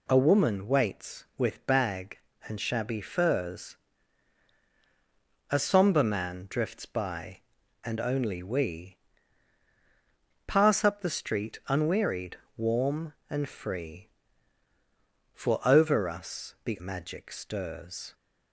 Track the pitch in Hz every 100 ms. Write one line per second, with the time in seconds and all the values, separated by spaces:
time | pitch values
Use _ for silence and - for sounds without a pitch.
0 | - 131 139 208 143 98 104 135 110 -
1 | - - - - 120 - - 135 117 95
2 | 95 - _ _ - 107 - 120 110 110
3 | - - 175 110 90 90 - - _ _
4 | _ _ _ _ _ _ _ _ _ _
5 | _ _ _ _ _ 143 - 185 202 160
6 | 117 101 90 90 98 127 113 - - 113
7 | 98 85 87 95 _ _ _ _ - 110
8 | 117 135 117 90 92 127 113 82 92 _
9 | _ _ _ _ _ _ _ _ _ _
10 | _ _ _ _ - 196 208 202 208 202
11 | 175 - - 104 107 - - 139 156 196
12 | 180 92 90 - _ - 113 117 135 151
13 | 160 _ _ 147 143 - - 92 82 82
14 | - _ _ _ _ _ _ _ _ _
15 | _ _ _ - 123 110 123 143 156 131
16 | 90 85 - - - _ - 107 90 92
17 | 85 - - - - 104 87 80 85 -
18 | - _ _ _ _